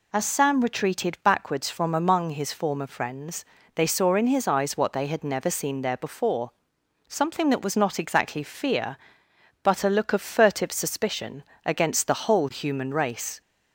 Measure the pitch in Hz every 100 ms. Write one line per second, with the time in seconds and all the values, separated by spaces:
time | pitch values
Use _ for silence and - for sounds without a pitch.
0 | _ 208 - - 285 277 240 - 196 185
1 | 175 - 202 196 - 139 - - 165 160
2 | 175 185 170 147 143 - 156 143 139 -
3 | 123 135 147 - - _ _ - 160 -
4 | 185 190 240 269 214 139 143 - 131 135
5 | 143 156 147 131 170 - 143 135 127 127
6 | 139 - 233 131 120 _ _ _ _ _
7 | _ - 294 - 311 254 196 208 196 -
8 | 165 - - 151 147 - 285 170 - 139
9 | - _ _ _ _ _ 196 185 202 202
10 | 214 202 - - 214 - 170 - 160 -
11 | 214 - 113 135 - _ - 165 165 -
12 | - 135 - 208 139 - 147 139 131 147
13 | 135 113 - - _ _ _